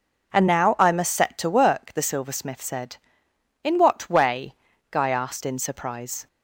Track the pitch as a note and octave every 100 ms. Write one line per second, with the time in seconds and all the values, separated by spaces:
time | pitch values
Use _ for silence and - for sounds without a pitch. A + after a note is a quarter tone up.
0 | _ _ _ G3+ F#3 E3+ F#3+ - F#3 F3
1 | F3 - - - E3+ G#3+ B3 C#3+ - -
2 | - C#3+ C3+ C3+ C#3 C3 - C3 B2 -
3 | _ _ _ _ _ _ D4 F4 E4+ -
4 | - E3+ C3 B2 C#3 _ _ _ _ D#3
5 | C3+ B2+ B2+ - C#3 C3 - C#3 C3 A#2+
6 | B2 - - _